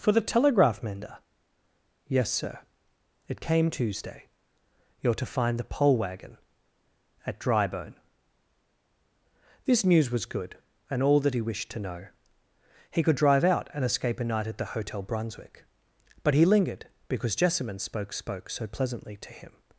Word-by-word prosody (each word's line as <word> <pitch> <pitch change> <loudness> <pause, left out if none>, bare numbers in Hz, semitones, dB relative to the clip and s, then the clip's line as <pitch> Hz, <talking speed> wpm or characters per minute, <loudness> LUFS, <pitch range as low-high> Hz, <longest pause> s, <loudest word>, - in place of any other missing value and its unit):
"For 210 - +4
the 225 -1 +2
telegraph 230 - +5
mender? 100 -3 -8 0.9
Yes, 130 -4 +1
sir. - - -3 0.6
It - - -6
came 165 0 +2
Tuesday. 115 -10 -5 0.7
You're 120 -2 0
to 130 - -3
find 120 -3 -1
the 120 - -7
pole 145 -2 +5
wagon 95 -5 -6 0.9
at - - -5
Drybone." - - -1 1.7
This 240 -5 +4
news 165 -7 +6
was 120 -4 -2
good, - - -7 0.3
and 135 -1 -1
all 145 +1 +6
that 145 -2 0
he 120 - 0
wished 115 0 -4
to 105 -3 -6
know. 90 -2 -9 0.8
He 165 - 0
could 160 -2 +4
drive 140 -1 +5
out 180 0 +2
and 140 -3 -1
escape 120 0 0
a - - -1
night 110 -2 -2
at 110 - -7
the - - -5
Hotel 105 -2 -5
Brunswick. 110 +2 -7 0.6
But 150 - +3
he 155 +4 +7
lingered, 200 0 +2 0.2
because 120 -5 -2
Jessamine 130 - +1
spoke 100 +2 -5
spoke 95 -2 -7
so 115 - -5
pleasantly 110 -2 -5
to - - -14
him. - - -17
125 Hz, 155 wpm, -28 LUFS, 110-155 Hz, 1.7 s, he